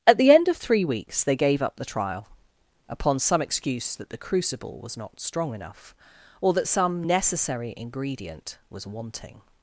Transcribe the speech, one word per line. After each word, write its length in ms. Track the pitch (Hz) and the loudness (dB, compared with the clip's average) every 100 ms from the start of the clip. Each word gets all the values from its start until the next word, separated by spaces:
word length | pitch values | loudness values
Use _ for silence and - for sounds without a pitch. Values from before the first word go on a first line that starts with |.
| - | 8
At 100 | - | 8
the 140 | 262 | 8
end 160 | 311 349 | 8 8
of 100 | 330 | -2
three 260 | - 220 | 0 2
weeks 400 | 170 113 - - | 2 -2 -4 -4
they 120 | - | 0
gave 260 | 139 143 143 | 2 2 2
up 140 | 127 - | -2 -4
the 80 | |
trial, 420 | - - 98 92 107 - _ _ _ _ _ | -8 -4 -4 -6 -12 -20 _ _ _ _ _
upon 300 | 117 151 135 | -2 0 0
some 220 | - 170 | 2 0
excuse 540 | 147 - 147 123 - | 0 -4 -2 -4 -6
that 140 | - 107 | -10 -12
the 80 | 113 | -12
crucible 640 | - 185 - 123 107 - | -2 -2 -2 -8 -10 -12
was 160 | 107 - | -12 -12
not 240 | 107 - | -14 -10
strong 320 | - 165 160 | -8 -4 -4
enough, 400 | 110 82 - - _ - - - _ | -6 -12 -16 -20 _ -20 -20 -20 _
or 120 | 190 | 2
that 140 | 180 160 | 2 0
some 400 | 202 180 175 | 0 0 0
necessary 720 | 165 180 - 170 - 127 120 - | 0 0 0 -2 -4 -4 -6 -10
ingredient 840 | 117 131 139 131 90 78 - - _ | -10 -6 -6 -6 -10 -12 -16 -18 _
was 160 | 101 98 | -14 -12
wanting. 540 | 107 117 - - 110 _ _ | -10 -10 -12 -14 -20 _ _